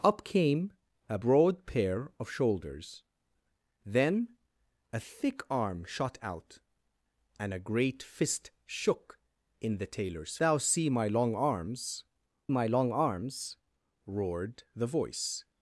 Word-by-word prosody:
Up 210 +1 +6
came 175 0 +3 0.3
a 105 -2 -2
broad 160 - +6
pair 115 - 0
of - - -7
shoulders, 85 - -2 0.8
then 160 - +3 0.6
a - - -2
thick 290 - -3
arm 105 -10 -1
shot - - -4
out - - -9 0.8
and 100 -2 -4
a 95 - -6
great 125 +7 0
fist - - -1 0.2
shook - - -1 0.4
in 110 -2 -2
the 100 - -4
Tailor's 90 -8 -6
thou 160 -2 +5
see 155 +3 +4
my 115 -4 +2
long 115 +1 +2
arms 125 -3 -1 0.5
my 125 -4 +3
long 125 +1 +3
arms?' 135 -3 -1 0.5
roared 100 +2 -4
the 120 +1 0
voice. - - -1
120 Hz, 125 wpm, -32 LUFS, 100-150 Hz, 0.8 s, Up